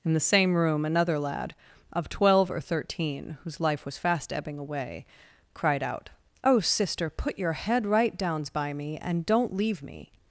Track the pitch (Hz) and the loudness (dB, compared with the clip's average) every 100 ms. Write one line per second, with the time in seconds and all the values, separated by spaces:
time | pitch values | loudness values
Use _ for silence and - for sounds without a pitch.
0 | 165 160 - 196 185 175 165 151 156 165 | 2 2 4 4 4 4 4 2 2 2
1 | 170 151 143 - - - - - _ 175 | 2 0 -2 -4 -6 -10 -20 -20 _ -6
2 | 156 - 196 190 180 - - 160 - - | -6 2 6 6 4 -2 -2 -4 -4 -6
3 | 160 139 - 151 170 151 160 151 - - | -4 -4 -10 -10 -12 -2 -2 -2 -6 -4
4 | 175 170 - 135 151 147 143 143 123 82 | -2 -2 -2 -6 -6 -10 -6 -6 -6 -10
5 | - - - _ _ - 160 143 131 - | -14 -20 -20 _ _ -2 0 2 -2 -6
6 | - - _ _ 262 247 - - 190 - | -10 -20 _ _ 4 4 4 0 -2 -2
7 | 165 - 285 - 175 156 - 247 202 214 | -4 -2 -4 -2 -2 -2 0 0 2 2
8 | 240 180 185 156 143 151 143 143 147 156 | 2 0 -2 -2 -4 -4 -4 -4 -6 -6
9 | - 170 165 220 247 190 220 170 139 78 | -2 -2 2 2 2 0 -2 -2 -8 -14
10 | - - _ | -16 -20 _